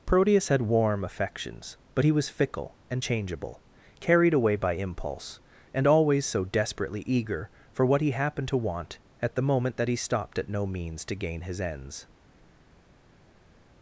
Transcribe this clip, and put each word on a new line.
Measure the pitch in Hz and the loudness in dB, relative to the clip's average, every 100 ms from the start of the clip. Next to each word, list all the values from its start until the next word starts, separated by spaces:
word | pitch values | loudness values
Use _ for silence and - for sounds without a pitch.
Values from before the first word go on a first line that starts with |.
Proteus | - 185 190 202 - | 4 4 6 4 4
had | 139 | 2
warm | 110 113 110 104 | 4 4 4 0
affections, | 90 - 98 - - 57 - - _ | -4 -4 -4 -4 -10 -12 -16 -18 _
but | - | 2
he | 147 | 4
was | 151 139 | 4 -2
fickle | - 139 - 65 - - | -2 -2 -2 -10 -14 -6
and | 127 | -6
changeable, | - 117 95 78 62 - _ - - _ | -2 -2 -2 -6 -8 -12 _ -20 -20 _
carried | - 170 170 | 2 6 6
away | 151 110 104 | 4 4 2
by | 92 | 0
impulse, | 87 95 82 76 64 - - _ - - | -2 -4 -6 -6 -8 -12 -16 _ -20 -8
and | 135 139 | 0 4
always | 156 151 143 | 6 4 2
so | - 104 | 0 -2
desperately | 92 107 107 - 101 104 | 0 0 -2 -4 -6 -6
eager | - 127 107 82 107 - - | 0 0 0 -6 -8 -16 -12
for | - | 0
what | 127 143 | 2 4
he | 151 | 2
happened | 123 147 - 135 | -2 -4 -4 -2
to | 131 | -2
want | 110 85 90 - _ _ | -2 -6 -10 -16 _ _
at | 120 | -4
the | - | 0
moment | 139 131 127 120 | 2 2 0 -2
that | 120 | -2
he | 120 | -2
stopped | - 117 - - | -2 -2 -2 -6
at | - | -4
no | 104 101 | -4 -2
means | 92 82 80 | -4 -6 -8
to | - | -8
gain | 101 90 82 | -6 -4 -6
his | 90 92 | -8 -6
ends. | 90 73 67 - - _ _ _ _ _ _ - _ _ _ _ _ _ _ _ _ _ | -6 -6 -12 -14 -18 _ _ _ _ _ _ -20 _ _ _ _ _ _ _ _ _ _